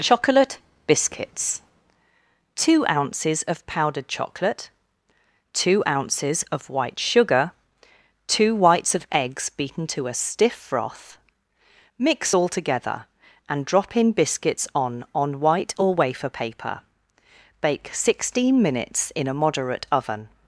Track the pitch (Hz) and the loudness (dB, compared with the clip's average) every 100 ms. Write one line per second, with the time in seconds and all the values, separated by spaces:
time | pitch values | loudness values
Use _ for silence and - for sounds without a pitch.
0 | - 240 - 269 269 - _ _ - 151 | 4 2 6 4 4 -2 _ _ 0 2
1 | - - - - - - _ _ _ _ | 2 -6 -12 -8 -8 -8 _ _ _ _
2 | _ _ _ _ _ - - 320 - 147 | _ _ _ _ _ -2 2 4 4 0
3 | 143 - 160 156 - 165 - 170 151 147 | 0 -2 -2 -2 -4 -6 -6 -2 -2 -2
4 | 135 - - - 190 - - _ _ _ | -8 -6 -6 -4 -4 -4 -12 _ _ _
5 | _ _ _ _ _ - 175 202 - 139 | _ _ _ _ _ -2 2 2 2 -2
6 | - - 143 156 - 147 - 135 120 - | -2 -4 -2 -4 -4 -8 -4 -4 -4 -4
7 | - 240 226 127 160 _ _ _ _ _ | 2 2 4 4 2 _ _ _ _ _
8 | _ _ - - 220 220 175 175 - 180 | _ _ -4 2 2 6 6 6 2 -2
9 | - 151 127 - - - 139 - 160 - | 0 -2 0 -6 -10 -6 -6 -6 -6 -6
10 | 123 123 - - 233 - - 127 110 - | -6 -6 -8 2 2 0 -4 -4 -4 -10
11 | - - _ _ _ _ _ _ _ - | -20 -20 _ _ _ _ _ _ _ -2
12 | 269 311 - 185 175 - 151 123 110 117 | -2 0 0 0 0 -2 -2 -4 -4 -8
13 | - _ _ _ - 143 135 185 196 233 | -12 _ _ _ -8 -6 0 0 2 2
14 | 226 208 156 - 165 - - 147 127 120 | 2 2 0 0 -4 -4 -4 -4 -4 -6
15 | 120 156 143 139 151 170 - - 190 175 | -8 -4 -4 0 0 0 -2 -2 0 2
16 | 135 127 135 - 117 - 117 - _ _ | 0 -2 -8 -6 -8 -6 -10 -10 _ _
17 | _ _ _ - _ _ 156 143 - - | _ _ _ -20 _ _ -2 -2 -6 -2
18 | - - - 247 254 262 185 127 - - | -2 0 -2 0 2 4 2 0 -4 -6
19 | - - 135 139 156 147 127 123 - 139 | -6 -4 -4 0 0 0 -4 -6 0 -2
20 | - 107 110 _ | 0 -8 -10 _